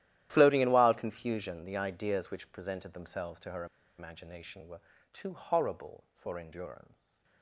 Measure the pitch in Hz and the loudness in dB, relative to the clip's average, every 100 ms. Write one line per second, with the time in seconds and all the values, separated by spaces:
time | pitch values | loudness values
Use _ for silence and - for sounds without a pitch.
0 | _ _ _ - 143 143 127 127 120 113 | _ _ _ 8 8 8 6 8 8 6
1 | 113 - 120 110 95 85 87 98 98 87 | -4 -6 -4 -4 -4 -10 -6 -4 -4 -4
2 | 104 98 85 92 - - 92 95 90 90 | -2 -2 -2 -12 -12 -10 -8 -8 -10 -14
3 | 87 98 87 80 95 90 85 _ _ - | -10 -8 -8 -10 -10 -8 -10 _ _ -20
4 | 82 82 82 87 82 98 85 85 _ _ | -18 -16 -16 -16 -16 -18 -16 -18 _ _
5 | _ - 190 175 - 170 127 87 73 - | _ -14 -12 -12 -2 0 0 -6 -14 -18
6 | _ _ 104 87 82 85 87 57 - _ | _ _ -10 -10 -10 -12 -12 -14 -20 _
7 | - - _ _ | -20 -20 _ _